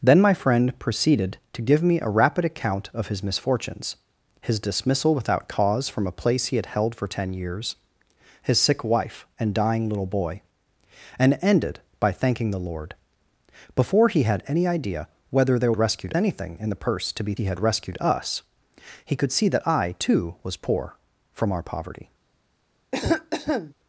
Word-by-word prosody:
Then 130 +7 +9
my 200 0 +7
friend 125 -6 +2
proceeded 110 -4 +2 0.2
to 120 - -7
give 145 +7 +4
me 175 -1 +4
a 110 - -2
rapid 115 - +4
account 155 -12 -3
of 110 -2 -5
his 100 -3 -4
misfortunes, 105 +6 -2 0.4
his 110 -2 -1
dismissal 135 - +2
without 135 -7 -1
cause 105 +6 +1
from 105 -5 -3
a 90 - -8
place 120 +1 +1
he - - -2
had 110 -5 0
held 110 +3 -2
for 100 - -5
ten 95 0 -5
years, 95 +4 -5 0.7
his - - +2
sick - - +5
wife - - -1
and 110 -2 0
dying 110 +1 +1
little 100 -3 -3
boy, 95 -2 -3 0.8
and 130 +2 +6
ended 195 -3 +3 0.2
by - - +3
thanking 120 -3 0
the 100 - -3
Lord, 85 -4 -8 0.8
before 195 - +5
he 165 -10 +2
had 105 -5 0
any 165 +5 +1
idea 130 - -2 0.2
whether 130 -1 +4
there 120 0 +3
rescued 110 +6 0
anything 100 - -1
in 110 - -5
the 100 - -2
purse - - -2
to 105 - -5
be 105 0 -3
He 110 - -4
had 95 -2 -3
rescued 110 +1 0
us, - - 0 0.6
he - - -2
could 140 -1 -1
see 200 +9 +4
that - - -1
I, 90 - +1
too, 85 +1 +1
was 90 -1 -6
poor, - - -3 0.4
from 110 -3 -1
our 90 -3 -2
poverty. - - -10
115 Hz, 170 wpm, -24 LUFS, 100-135 Hz, 0.8 s, Then